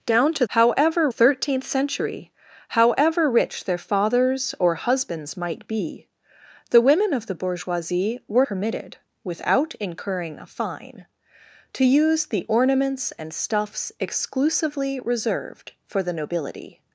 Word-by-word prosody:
Down 240 +7 +4
to 285 -5 +2
however 290 +8 +4
thirteenth 260 +2 +2
century, 280 +1 -3 0.4
however 295 +8 +4
rich 235 - +1
their 180 -2 0
fathers 245 +8 +1
or 175 -2 +3
husbands 170 - -2
might 175 -2 -6
be, 215 -7 -5 0.6
the 235 - +8
women 315 - +4
of 235 -4 -3
the 190 - -4
bourgeoisie 180 +5 -3
were 250 +5 +4
permitted, 215 -3 -3 0.3
without 270 - 0
incurring 180 -4 -6
a - - -14
fine, - - -8 0.7
to 265 - 0
use 310 +5 +4
the 205 -6 -3
ornaments 265 +3 +2
and 160 0 -9
stuffs 210 - -2
exclusively 275 -1 -1
reserved 240 -2 -4
for 195 - -1
the 180 -1 -3
nobility. 160 -1 -6
235 Hz, 125 wpm, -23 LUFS, 185-270 Hz, 0.7 s, the